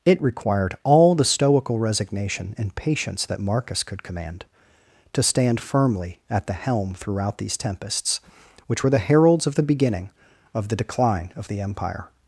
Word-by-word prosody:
It 180 0 +6
required 100 -7 -1
all 160 +5 +8
the 145 -6 +3
stoical 140 -5 +3
resignation 100 -3 -3
and 105 -5 -6
patience 150 -10 -2
that - - -6
Marcus 100 -1 -2
could 100 0 -12
command, 85 -2 -11 0.7
to - - +1
stand 125 -3 +3
firmly 115 -10 -1
at - - -2
the - - -3
helm 100 -7 -3
throughout 100 +1 -5
these - - -4
tempests, - - -2 0.5
which - - -2
were 135 - +4
the 135 0 +4
heralds 160 +2 +5
of 145 - -1
the 160 - +3
beginning 130 -10 0 0.4
of 110 -2 -4
the 115 - -1
Decline 105 -8 -1
of 110 - -11
the 105 -1 -6
Empire. 100 0 -7
110 Hz, 165 wpm, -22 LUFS, 100-135 Hz, 0.7 s, all